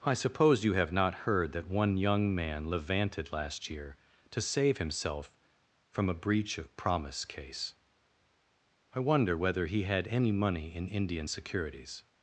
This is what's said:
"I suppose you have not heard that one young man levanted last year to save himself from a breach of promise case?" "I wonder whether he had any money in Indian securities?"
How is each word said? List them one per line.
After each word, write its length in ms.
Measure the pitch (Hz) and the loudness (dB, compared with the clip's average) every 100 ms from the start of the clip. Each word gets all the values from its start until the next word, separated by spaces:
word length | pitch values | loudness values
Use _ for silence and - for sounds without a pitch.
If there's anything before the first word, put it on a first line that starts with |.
"I 120 | - | 2
suppose 480 | 127 131 - 156 123 | 0 0 4 6 6
you 100 | 107 | 4
have 180 | 92 82 | 2 2
not 220 | 95 92 - - | 2 2 0 0
heard 220 | 98 80 | 0 0
that 160 | 85 82 | -4 -4
one 280 | 98 104 | 0 2
young 380 | 95 98 101 104 | 2 2 2 2
man 340 | 92 80 76 78 | 0 -2 -4 -4
levanted 640 | 87 76 95 101 - 76 | -4 -2 0 0 -4 -6
last 380 | 76 73 - - | -4 -6 -8 -10
year 280 | 76 71 71 _ _ _ | -10 -10 -16 _ _ _
to 100 | - | -6
save 380 | 107 - 139 131 | -2 0 2 2
himself 580 | 82 - 82 73 73 _ _ _ _ _ _ | -4 -4 -4 -4 -8 _ _ _ _ _ _
from 180 | - 95 | -2 0
a 60 | |
breach 420 | 85 101 104 104 - | 0 2 2 0 -6
of 180 | 76 | -10
promise 480 | - 98 87 71 - | -4 0 0 -2 -8
case?" 520 | - - 67 - - - _ _ _ _ _ _ _ _ _ _ _ | -10 -12 -12 -10 -10 -12 _ _ _ _ _ _ _ _ _ _ _
"I 40 | 127 | -2
wonder 380 | 131 151 101 82 | 4 6 6 4
whether 300 | 92 92 82 | 2 2 0
he 160 | 104 | 0
had 240 | 95 95 87 | 2 0 0
any 240 | 120 120 | 2 2
money 440 | 101 101 85 80 | 4 2 0 -4
in 120 | 85 92 | -6 -4
Indian 400 | 104 95 82 | -2 -2 -2
securities?" 760 | 76 - - 120 78 69 64 - _ _ | -4 -8 -6 -4 -4 -8 -14 -16 _ _